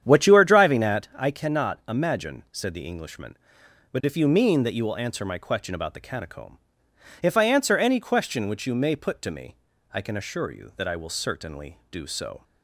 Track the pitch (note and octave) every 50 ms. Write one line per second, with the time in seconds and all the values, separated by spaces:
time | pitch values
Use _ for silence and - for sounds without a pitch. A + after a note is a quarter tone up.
0 | _ A2+ C#3+ D3 - G3 G3+ G3+ F#3+ E3 G#3 G#3 G3 D#3+ C#3 A2+ A2 G#2+ G2+ G#2+
1 | - _ - - C3 C#3+ C#3+ - D#3 D3+ D3+ D3+ C3 G2+ F2 _ _ - A2 B2+
2 | D#3+ E3+ C#3 F#2+ D#2+ D2+ C2+ A#1 - _ - - - F#2+ D#2+ E2+ C2+ D#2+ F2 E2+
3 | D#2+ D2+ - - C2+ A1+ - _ _ _ _ _ - - _ _ _ _ - B2+
4 | C3 C#3+ C#3+ E3+ D#3 C#3+ D3+ G3 B3+ A#3 F3 C#3+ A#2+ A#2 G2+ A2+ A2+ G#2+ G2+ G#2+
5 | A#2+ A#2+ - - G2+ G2 F2+ F2+ - - A#2+ G#2+ - - F#2 E2 E2 D#2 - -
6 | - - C3 B2 F#2 - - - G#1+ G1+ - _ _ _ _ _ _ _ _ _
7 | _ - - - - F3 - A3+ G#3+ A3+ C4 C#4+ C4 - G#3 E3 G#3 B3 C4 A#3
8 | - - B3 A#3+ - - - B2+ G#2 G2 G#2+ - - C3 A#2+ B2 C3+ D#3 D#3 C#3+
9 | - G3+ - _ - F#2+ D#2+ C#2 B1+ - - _ _ _ _ _ _ _ - G2
10 | G2 - G#2+ G2+ - - - F3 D3 E2+ A#1 G1+ G1+ - _ - F#2 F2+ E2+ E2+
11 | D#2+ E2 - - - B2 F#2 - - D#2+ D#2 C#2+ D2 D2 E2 _ _ _ - E2+
12 | C#2+ C2+ - - - G#1+ G1+ - _ _ _ _